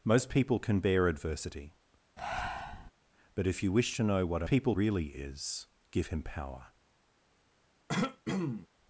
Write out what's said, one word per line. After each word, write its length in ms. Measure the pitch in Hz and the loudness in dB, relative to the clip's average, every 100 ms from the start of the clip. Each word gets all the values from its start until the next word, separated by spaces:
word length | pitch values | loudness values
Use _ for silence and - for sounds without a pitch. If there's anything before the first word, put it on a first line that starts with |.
"Most 260 | 113 120 - | 6 4 4
people 280 | 139 127 113 | 2 4 2
can 220 | - 98 | 4 2
bear 280 | 95 92 90 | 4 6 4
adversity. 680 | 76 80 76 - 73 73 _ _ _ _ - - - - - - - - _ _ _ _ | 2 -4 -6 -8 -10 -16 _ _ _ _ -12 -6 -4 -4 -6 -10 -12 -16 _ _ _ _
But 120 | - 92 | -2 -2
if 160 | 87 | 0
you 80 | 98 | 2
wish 260 | 101 120 - | 2 2 0
to 60 | |
know 220 | 107 98 | 2 2
what 180 | 87 85 | 2 -2
a 60 | 82 | 2
people 280 | 135 123 | 2 2
really 320 | 95 107 98 76 | 2 2 0 -4
is, 640 | 67 69 69 - - - _ _ | -8 -12 -10 -10 -10 -14 _ _
give 160 | - 80 | -4 -2
him 140 | 80 | -4
power. 500 | - - 69 65 - _ _ _ _ _ _ _ _ _ _ _ _ - 262 - - 190 160 107 82 _ | -6 -8 -10 -12 -16 _ _ _ _ _ _ _ _ _ _ _ _ -2 -2 -2 -4 -2 -2 -4 -10 _